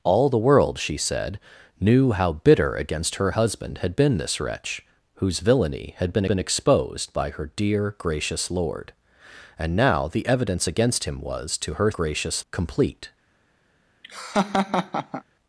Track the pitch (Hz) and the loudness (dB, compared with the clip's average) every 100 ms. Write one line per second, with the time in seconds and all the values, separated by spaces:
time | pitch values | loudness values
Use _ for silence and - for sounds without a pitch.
0 | 90 101 139 120 120 135 76 62 - 73 | 2 4 4 2 6 6 4 -2 -6 -4
1 | - 58 52 101 - - - _ 95 123 | -4 -4 -6 -10 -16 -20 -20 _ 4 6
2 | 135 95 90 78 143 151 73 55 71 78 | 4 2 0 4 6 6 4 -2 -6 -4
3 | 82 - 95 110 113 - - - 92 90 | -4 -2 -2 2 0 -2 -10 -6 -4 2
4 | 143 98 64 - 64 53 - - _ _ | 2 2 -2 -4 -4 -6 -10 -12 _ _
5 | _ _ 98 85 101 131 80 60 - - | _ _ -2 0 2 4 2 -4 -10 -4
6 | 90 104 95 95 - - - 117 62 - | -2 0 0 0 -2 0 2 2 2 -8
7 | - - 71 - 73 - 104 104 104 - | -6 -4 -6 -6 -10 -2 0 0 -2 -4
8 | 87 76 - 80 - 90 80 50 - _ | -4 -2 -4 -6 -4 -2 -4 -6 -12 _
9 | _ _ - - - - 82 87 131 78 | _ _ -20 -20 -20 -6 -2 2 2 2
10 | 71 113 - 127 117 90 - 78 120 - | 0 -2 0 0 0 -2 -2 0 0 0
11 | - 71 65 64 65 - - 78 104 - | -6 -6 -8 -8 -6 -6 -6 0 0 0
12 | 78 76 82 - - - 87 - 127 - | -4 -2 -4 -6 -6 -4 -4 0 0 0
13 | - _ _ _ _ _ _ _ _ _ | -18 _ _ _ _ _ _ _ _ _
14 | - - - 208 196 196 196 180 - 151 | -20 -16 -2 0 2 0 2 2 2 -8
15 | - - _ _ | -6 -14 _ _